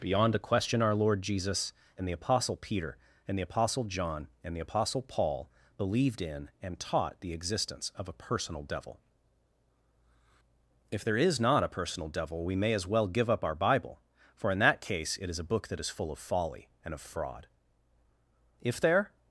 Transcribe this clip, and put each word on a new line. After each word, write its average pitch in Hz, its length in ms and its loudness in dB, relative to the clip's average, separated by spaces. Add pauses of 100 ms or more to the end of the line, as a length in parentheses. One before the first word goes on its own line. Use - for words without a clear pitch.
Beyond 98 320 6
a 110 60 2
question 120 420 2
our 107 140 4
Lord 104 260 4
Jesus, 98 520 -2 (220)
and 92 120 -4
the 87 100 -2
Apostle 123 400 2
Peter 87 400 -4 (300)
and 98 100 -2
the 92 60 0
Apostle 113 400 0
John 87 440 -4 (160)
and 85 140 -6
the 82 40 -4
Apostle 113 420 -2
Paul 73 480 -2 (260)
believed 110 440 0
in 73 280 -6 (100)
and 87 200 -8
taught - 420 -2
the 87 120 -6
existence 87 640 -6
of 90 140 -8
a 82 40 -12
personal 85 500 -6
Devil. 67 360 -8 (1900)
If 107 140 -4
there 110 140 2
is 156 220 4
not 120 240 6
a 82 60 0
personal 82 400 -6
Devil 82 340 -4
we 92 120 0
may 104 180 2
as 92 140 -2
well 110 180 2
give 110 240 0
up 107 140 2
our 80 100 0
Bible, 95 460 0 (340)
for - 160 0
in 95 100 2
that 131 220 6
case 82 400 -4
it 92 80 -4
is 82 80 -4
a 87 60 -6
book 101 240 -2
that 82 120 -6
is 78 100 -6
full 82 220 -6
of 73 60 -8
folly 85 500 -4 (160)
and 80 120 -6
of 73 60 -14
fraud. 67 440 -8 (1160)
If 120 180 0
there 180 320 4 (200)